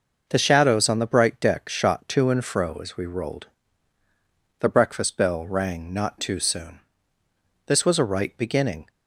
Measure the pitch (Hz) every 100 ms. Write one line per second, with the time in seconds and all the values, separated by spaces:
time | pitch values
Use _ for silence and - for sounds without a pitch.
0 | _ _ _ 135 - 143 143 110 - 110
1 | 113 127 117 - 117 82 - - 104 85
2 | - - 127 127 - 104 85 78 85 -
3 | 90 90 76 73 - _ _ _ _ _
4 | _ _ _ _ _ _ 117 123 113 -
5 | 104 - 92 85 85 95 95 85 82 95
6 | 104 - - 92 - 87 82 78 _ _
7 | _ _ _ _ _ _ - 139 175 165
8 | 113 95 101 _ 113 135 135 80 - _